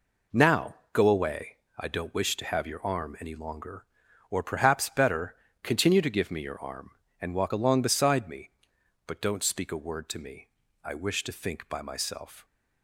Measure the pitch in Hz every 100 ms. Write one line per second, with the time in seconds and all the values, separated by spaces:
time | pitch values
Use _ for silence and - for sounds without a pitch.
0 | _ _ _ 107 156 127 65 - _ -
1 | 107 101 82 73 - _ _ - 85 -
2 | 82 95 101 - - 85 78 80 98 92
3 | 78 71 82 78 80 78 78 - _ _
4 | _ _ _ 98 - 92 131 139 - -
5 | 135 80 87 _ _ _ - 117 165 190
6 | 151 101 87 80 69 69 69 67 - _
7 | _ _ 90 90 95 104 123 131 123 -
8 | 143 135 92 69 - _ _ _ _ _
9 | - 82 104 101 - - 90 80 78 80
10 | 78 80 69 67 - _ _ _ 76 76
11 | 95 - - - 98 78 - 76 71 67
12 | - - 73 - _ _ _ _